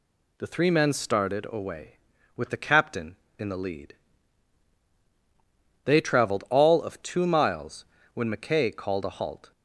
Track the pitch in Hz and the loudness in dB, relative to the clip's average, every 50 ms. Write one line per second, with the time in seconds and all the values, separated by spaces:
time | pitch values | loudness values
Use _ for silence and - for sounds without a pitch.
0 | _ _ _ _ _ _ _ _ 110 - - - 170 185 170 160 151 147 139 - | _ _ _ _ _ _ _ _ -12 -8 -2 0 2 2 4 4 2 2 0 -2
1 | - - 117 104 98 95 98 104 - - - 110 98 95 85 78 67 - _ _ | -2 0 2 2 2 0 -2 -6 -8 -8 -8 -8 -6 -8 -8 -10 -12 -18 _ _
2 | _ _ _ _ _ _ _ - 123 - - - - - 147 156 151 - - 95 | _ _ _ _ _ _ _ -8 -6 -6 -6 -10 0 4 4 4 4 2 -8 -10
3 | 80 80 95 _ _ _ _ - 110 101 95 92 95 95 82 71 73 _ - _ | -10 -10 -16 _ _ _ _ -8 -6 -6 -6 -4 -6 -6 -8 -8 -14 _ -20 _
4 | _ _ _ _ _ _ _ _ _ _ _ _ _ _ _ _ _ _ _ _ | _ _ _ _ _ _ _ _ _ _ _ _ _ _ _ _ _ _ _ _
5 | _ _ _ _ _ _ _ _ _ _ _ _ _ _ _ _ _ 127 143 160 | _ _ _ _ _ _ _ _ _ _ _ _ _ _ _ _ _ 2 2 2
6 | - - - 123 113 98 98 98 - _ - 135 147 160 170 151 - 104 - - | 4 4 2 2 2 2 0 -4 -2 _ 4 4 6 6 6 4 2 -6 -12 -12
7 | - - - 180 180 180 170 156 139 107 87 78 73 76 - - - _ _ _ | -16 -6 -2 -2 0 2 2 2 2 2 0 -4 -8 -14 -16 -18 -20 _ _ _
8 | _ _ _ 123 120 113 107 104 - - 156 160 131 107 - - - 104 98 98 | _ _ _ -4 -4 -4 -4 -6 -4 -2 0 0 0 0 -4 -6 -6 -4 -4 -2
9 | 98 92 - - 98 78 - - - _ _ _ | -4 -6 -6 -6 -8 -8 -8 -12 -18 _ _ _